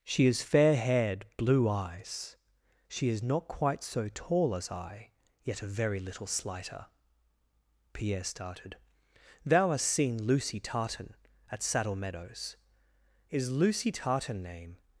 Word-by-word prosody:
She 140 - +4
is 125 -2 +5
fair 150 0 +7
haired 115 -6 +1
blue 125 0 +5
eyes 95 -3 -5 0.6
she 130 - -1
is 110 -2 -1
not 155 +7 0
quite 145 -2 -1
so 115 -4 -3
tall 170 +9 +1
as 90 0 -5
I, 105 +6 -11 0.3
yet - - -4
a - - -7
very 100 -1 -2
little 95 +2 -10
slighter." 95 -1 -4 1.1
Pierre 100 -4 -3
started. 90 -1 -8 0.7
"Thou 170 +4 +6
hast 145 - +2
seen 125 -7 +2
Lucy 115 -1 +1
Tartan, 115 +2 -5 0.3
at - - -7
Saddle 105 -3 +1
Meadows?" 95 -3 -8 0.7
"Is 130 -3 -1
Lucy 210 - +2
Tartan 125 - -2
name? 85 0 -14
115 Hz, 130 wpm, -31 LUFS, 95-135 Hz, 1.1 s, fair